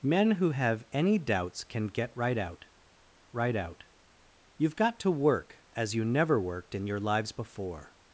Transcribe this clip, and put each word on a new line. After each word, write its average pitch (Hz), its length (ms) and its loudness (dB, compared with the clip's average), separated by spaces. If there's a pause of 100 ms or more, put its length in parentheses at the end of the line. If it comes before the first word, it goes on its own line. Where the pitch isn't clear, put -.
Men 185 280 4
who 180 200 2
have 120 400 0
any 185 280 2
doubts 95 440 -2
can 110 220 -4
get 113 300 -4
right 120 220 0
out 80 280 -6 (680)
right 117 220 0
out. 85 280 -6 (720)
You've 156 200 0
got 226 240 0
to 196 100 2
work 139 480 0 (180)
as 110 180 -2
you 113 100 0
never 135 360 2
worked 90 340 -6
in 98 120 -4
your 101 120 -2
lives 107 320 0
before. 90 640 -10 (200)